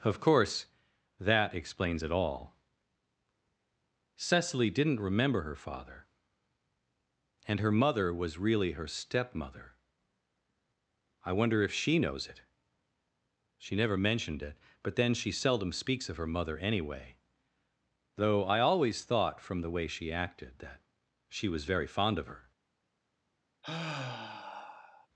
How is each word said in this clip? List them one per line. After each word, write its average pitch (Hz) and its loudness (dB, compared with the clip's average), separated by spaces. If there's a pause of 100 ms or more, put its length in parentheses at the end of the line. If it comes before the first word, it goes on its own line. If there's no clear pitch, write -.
Of 104 2
course, 143 4 (540)
that 104 2
explains 85 -2
it 80 -2
all! 76 -2 (1600)
Cecily 139 2
didn't 139 2
remember 104 2
her 76 -8
father, - -12 (1400)
and 104 0
her 107 4
'mother' 107 4
was 85 -4
really 101 2
her 76 -8
stepmother. - -6 (1500)
I 90 -2
wonder 110 4
if 95 2
she 160 2
knows 69 -2
it. - -18 (1160)
She - -6
never 104 2
mentioned 98 0
it, 73 -10 (260)
but 98 -4
then 120 4
she 110 -2
seldom 98 0
speaks - -4
of 87 -8
her 82 -4
mother, 80 -2
anyway. 78 -4 (1000)
Though 101 2
I 104 2
always 143 4
thought, 101 0
from 92 -4
the 82 -4
way 85 -2
she 80 -6
acted, 82 -6
that - -14 (480)
she - -4
was 78 -2
very 85 2
fond 101 0
of 73 -4
her." - -18 (2750)